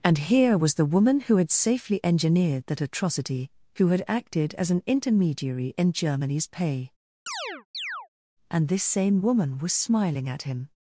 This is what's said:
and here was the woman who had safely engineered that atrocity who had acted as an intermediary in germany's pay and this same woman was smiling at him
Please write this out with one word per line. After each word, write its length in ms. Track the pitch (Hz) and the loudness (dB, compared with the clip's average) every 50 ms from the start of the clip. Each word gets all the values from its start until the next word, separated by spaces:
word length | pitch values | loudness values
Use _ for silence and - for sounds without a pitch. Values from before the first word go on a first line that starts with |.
| - | 4
and 140 | 180 165 | 4 2
here 400 | 147 147 170 233 262 254 247 214 | 2 2 2 4 4 4 4 4
was 180 | 170 160 151 - | 4 2 2 2
the 100 | - 156 | 0 0
woman 340 | 147 160 190 214 247 269 285 | 2 4 4 4 4 4 2
who 160 | 247 - 226 | 2 2 4
had 140 | 185 180 - | 4 4 2
safely 480 | - - - 220 247 247 - - 214 - - | 0 -2 0 0 0 -2 -2 -4 -4 -2 0
engineered 600 | 175 170 165 160 160 165 180 185 165 139 131 - | 0 0 2 2 2 2 2 2 2 0 -4 -4
that 140 | - 151 - | -6 -4 -4
atrocity 680 | 147 135 - - 202 170 - - 131 - 135 127 127 - _ - - _ _ | -4 -6 -4 -4 -4 -2 -2 -4 -6 -4 -6 -6 -6 -10 _ -20 -20 _ _
who 140 | - 190 170 | 2 2 4
had 140 | 180 185 - | 4 0 0
acted 480 | - 214 240 - _ - 165 151 147 - | -2 -4 -4 -4 _ -2 -2 -2 -2 -2
as 160 | - 180 165 | -4 -2 0
an 100 | 180 180 - | 0 0 0
intermediary 880 | - 262 277 - 254 220 202 185 165 143 - 143 131 127 127 127 131 - | 0 -2 0 2 2 2 4 4 2 0 -2 -4 -4 -4 -4 -4 -4 -2
in 140 | - 175 180 | 0 0 0
germany's 560 | 165 - 175 156 143 139 139 135 139 151 - | 2 0 -2 -2 0 0 -2 -2 -2 -4 -4
pay 440 | - - - 180 156 139 131 127 131 _ _ _ _ _ _ _ 1077 988 807 622 466 359 269 220 _ _ - - 988 906 - 855 _ _ _ _ _ _ _ _ _ | -6 -4 -4 -2 -2 -2 -4 -6 -10 _ _ _ _ _ _ _ -12 -10 -8 -8 -10 -10 -12 -16 _ _ -12 -10 -10 -10 -12 -14 _ _ _ _ _ _ _ _ _
and 200 | - 165 156 143 | -2 -2 0 0
this 160 | 180 196 - | 0 -2 -2
same 360 | - - 202 190 202 202 190 | -2 -2 0 2 2 2 2
woman 380 | 185 233 254 226 175 139 131 135 | 2 2 2 2 0 -2 -4 -4
was 140 | 156 175 - | -4 -4 -4
smiling 560 | - - - 226 220 208 175 147 139 131 135 | -4 0 0 0 0 2 0 -2 -2 -4 -6
at 140 | 127 147 | -8 -6
him 300 | - 139 131 123 131 - _ _ _ | -6 -6 -6 -6 -8 -12 _ _ _